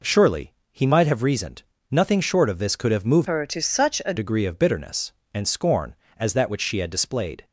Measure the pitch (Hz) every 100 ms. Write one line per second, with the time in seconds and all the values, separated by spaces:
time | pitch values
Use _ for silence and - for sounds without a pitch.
0 | - 208 175 80 67 _ _ - 135 156
1 | 156 123 131 131 82 - _ _ _ 143
2 | 190 202 - 185 127 90 101 - 120 107
3 | 101 160 165 160 147 170 - - 294 -
4 | - 180 98 110 95 87 180 85 69 -
5 | - _ _ 104 104 - 175 113 76 -
6 | _ _ 113 127 113 104 - 101 87 87
7 | - 127 90 65 _